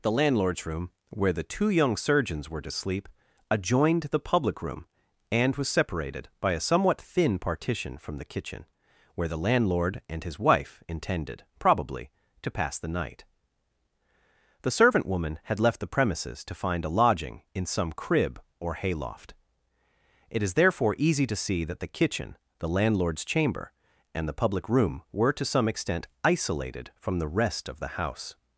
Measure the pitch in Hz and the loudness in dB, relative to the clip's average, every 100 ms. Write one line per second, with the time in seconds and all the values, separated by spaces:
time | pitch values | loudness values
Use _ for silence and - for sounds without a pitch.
0 | 110 117 151 117 92 87 82 80 87 _ | 0 2 4 4 2 -2 -6 -6 -6 _
1 | _ 107 98 82 78 - 214 175 139 101 | _ 0 2 2 -6 -2 2 4 2 2
2 | - 147 120 78 76 78 71 - 95 95 | 2 2 2 -4 -6 -8 -6 -6 -4 -4
3 | - - _ _ _ 107 90 127 156 170 | -6 -20 _ _ _ -2 2 4 6 4
4 | 151 151 - 175 120 85 78 65 73 _ | 0 -4 0 0 0 -2 -6 -8 -12 _
5 | _ _ _ 113 127 131 139 - - 85 | _ _ _ 2 2 0 0 0 0 -2
6 | 71 69 - _ 98 85 - 170 190 - | -4 -8 -12 _ 0 0 2 2 4 0
7 | - - 156 92 95 82 - 117 - 64 | -2 0 2 0 -2 -4 -4 -4 -6 -10
8 | - 78 87 - - - - _ _ _ | -10 -10 -6 -8 -8 -14 -14 _ _ _
9 | _ - 82 80 92 127 104 87 87 - | _ -4 -2 0 2 4 4 2 0 -2
10 | - 80 87 76 127 85 - - - 82 | -8 -8 -6 -2 2 2 0 -16 -10 -8
11 | - 90 73 62 _ _ 190 107 65 64 | -4 -4 -4 -10 _ _ 2 2 0 -10
12 | 60 _ _ _ - - 73 - 80 87 | -12 _ _ _ -8 -4 -4 -4 -4 -4
13 | 67 - - _ _ _ _ _ _ _ | -4 -10 -20 _ _ _ _ _ _ _
14 | _ _ _ _ _ _ 131 - 233 226 | _ _ _ _ _ _ -6 6 6 6
15 | - 92 80 78 - 104 113 - 85 - | 2 -2 -2 -4 -4 2 2 2 -4 0
16 | 127 82 - 58 - 90 95 87 80 90 | 2 0 -6 -12 -12 -4 -2 0 0 4
17 | 120 92 73 55 _ 95 90 - 85 - | 4 2 -4 -12 _ -6 -4 -2 -2 -4
18 | - 165 78 64 _ _ 85 78 95 82 | 0 2 0 -4 _ _ -6 -4 -4 -4
19 | 62 52 - - _ _ _ _ _ _ | -6 -10 -18 -20 _ _ _ _ _ _
20 | _ _ _ 113 101 92 185 - 113 - | _ _ _ -2 0 4 4 4 0 2
21 | 151 143 135 104 - 90 80 90 85 - | 2 2 0 -2 0 -2 -2 -6 -8 0
22 | 156 - 55 - _ _ 82 92 110 101 | 0 0 -10 -14 _ _ -2 2 4 4
23 | 85 80 - 160 151 - - _ _ _ | 2 0 -2 0 2 -2 -10 _ _ _
24 | _ 82 78 - 113 95 95 123 95 65 | _ -4 -4 0 0 0 2 2 2 0
25 | - 98 120 - 135 135 110 - - 85 | -8 0 0 0 0 2 2 -2 -4 -4
26 | - _ 151 175 - 78 65 62 62 _ | -6 _ 0 0 0 -2 -4 -8 -14 _
27 | - 90 76 90 117 - - - 69 - | -2 -2 0 0 0 -2 -10 -10 -8 -4
28 | 78 - - - _ | -6 -6 -16 -18 _